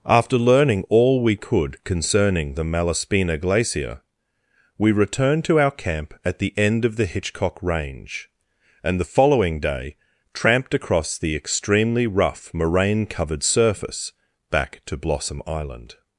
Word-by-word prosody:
After 115 +3 +4
learning 125 -5 +4
all 125 +4 +5
we 115 -3 +3
could 70 -7 -3
concerning 85 -4 0
the 80 - -3
Malaspina 85 +1 -1
glacier 100 +8 -1 0.8
we 110 +1 +5
returned 135 +10 +1
to 165 -3 +4
our 140 -1 +5
camp 85 - -7
at 90 +1 -3
the 100 -1 -3
end 110 +3 +2
of 110 -2 -3
the 115 - +1
Hitchcock 85 - -5
range, 75 -7 -6 0.5
and 90 0 -1
the 90 - -1
following 135 - +3
day 70 0 -5 0.4
tramped 125 +4 +2
across 140 - -1
the 80 -2 -3
extremely 110 +9 +1
rough 100 -5 -2
moraine 95 +6 +1
covered 80 -6 -5
surface 115 -4 +1 0.4
back - - -2
to - - -7
Blossom 70 -1 -4
island. 75 -6 -9
100 Hz, 135 wpm, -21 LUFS, 80-115 Hz, 0.8 s, all